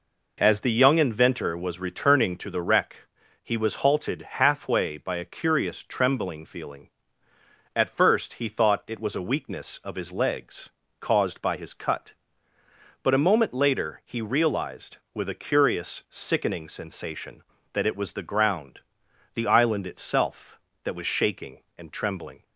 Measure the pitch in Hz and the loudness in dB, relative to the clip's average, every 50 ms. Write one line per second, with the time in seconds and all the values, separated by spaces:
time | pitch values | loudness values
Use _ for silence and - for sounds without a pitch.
0 | _ _ _ _ _ _ _ - - 110 107 101 - 127 110 113 127 139 156 165 | _ _ _ _ _ _ _ 4 4 4 4 4 2 0 4 6 6 6 8 6
1 | 151 127 107 107 123 127 123 - 101 87 82 87 90 90 85 90 92 90 - - | 2 2 4 4 4 4 4 0 -2 -2 -2 -2 -4 -4 -4 -4 -6 -6 -6 0
2 | - 143 143 139 117 92 90 87 - 104 85 90 87 95 107 104 - _ - - | 2 4 4 4 4 0 -2 -6 -8 -6 -4 -4 0 2 2 2 0 _ -18 -20
3 | - _ _ _ _ _ _ _ _ - 117 110 110 107 - - - 139 147 151 | -20 _ _ _ _ _ _ _ _ -6 -2 0 0 0 0 2 2 2 2 2
4 | - - 92 76 - - - - 131 143 147 - - - 120 107 92 82 76 78 | -2 -4 -6 -6 -8 -12 0 2 4 4 4 0 -2 0 0 2 2 0 -4 -8
5 | _ 90 90 87 87 _ - - - 165 160 147 104 104 - - - _ - - | _ -4 -4 -4 -6 _ -10 -4 -2 0 0 2 0 -2 -4 -8 -14 _ -2 0
6 | 127 131 135 117 101 90 82 78 80 - - 90 78 73 71 69 - _ _ _ | 0 2 2 0 -4 -6 -6 -8 -12 -12 -12 -10 -10 -10 -12 -16 -18 _ _ _
7 | _ _ _ _ _ _ _ _ _ _ _ _ _ _ _ 113 110 - - - | _ _ _ _ _ _ _ _ _ _ _ _ _ _ _ 0 0 0 2 2
8 | 185 175 120 101 - - - - 120 107 - - 113 107 101 98 _ - 113 98 | 4 4 4 2 -2 -8 -8 -8 -8 -6 0 2 4 4 4 2 _ -10 -8 -4
9 | 110 104 98 101 90 98 131 156 _ - 95 76 71 - - - _ 98 87 95 | -4 -4 -4 -4 -2 -2 -4 -4 _ -8 -8 -8 -8 -10 -12 -10 _ -8 -6 -6
10 | 87 - 90 98 127 127 82 65 - _ - - - - _ _ _ _ _ _ | -8 -6 -2 0 0 0 0 -4 -8 _ -16 -16 -16 -16 _ _ _ _ _ _
11 | - - 117 104 98 92 - - - 95 85 80 87 80 - _ - - 107 - | 0 2 4 4 4 0 -4 -4 -2 -2 -2 -2 -6 -12 -12 _ -2 -2 -2 -2
12 | _ - _ _ _ _ _ _ _ _ _ _ _ _ _ _ - - _ _ | _ -18 _ _ _ _ _ _ _ _ _ _ _ _ _ _ -20 -20 _ _
13 | _ 131 131 135 147 180 208 233 226 - - 127 143 143 131 101 82 78 76 - | _ 2 2 4 4 4 4 4 2 0 2 2 2 2 2 0 -4 -6 -8 -14
14 | _ _ - 120 110 104 123 147 165 156 110 85 76 69 65 - - - - _ | _ _ -6 -6 -4 -2 0 0 2 2 0 0 -4 -4 -8 -12 -14 -16 -18 _
15 | _ _ _ 107 98 92 95 _ - - 143 147 143 127 104 87 85 - - - | _ _ _ -4 -4 -4 -4 _ -4 0 2 4 4 4 2 -2 -4 -6 -10 -10
16 | _ _ - - - - 165 156 - 120 98 85 80 78 - - 85 82 - - | _ _ -6 -6 -2 0 0 0 0 -2 -4 -4 -6 -8 -10 -10 -10 -10 -8 -8
17 | - 82 78 - - 64 57 - _ _ _ _ _ _ - 104 98 107 - 98 | -6 -6 -6 -8 -10 -12 -14 -18 _ _ _ _ _ _ -4 0 0 0 0 0
18 | 101 92 - 104 85 - 101 107 110 107 95 80 71 67 _ - _ _ _ _ | -4 -4 -4 -8 -8 -2 0 2 2 2 2 -2 -8 -14 _ -20 _ _ _ _
19 | _ _ _ _ _ _ _ 120 117 104 107 117 120 117 110 104 90 92 - - | _ _ _ _ _ _ _ -4 2 4 6 6 6 4 2 -2 -2 -6 -8 -8
20 | - - - 135 104 69 - - - - - _ _ _ _ _ _ - 90 87 | -6 0 0 0 0 0 -4 -12 -20 -20 -20 _ _ _ _ _ _ -6 -6 -4
21 | 85 - - - 117 107 101 - 80 67 65 - _ _ _ - 85 82 - - | -4 -4 0 0 0 0 -2 -4 -14 -14 -14 -18 _ _ _ -16 -14 -12 -6 -4
22 | - 104 98 87 80 71 67 69 _ _ _ | -2 -2 -2 -4 -8 -12 -14 -16 _ _ _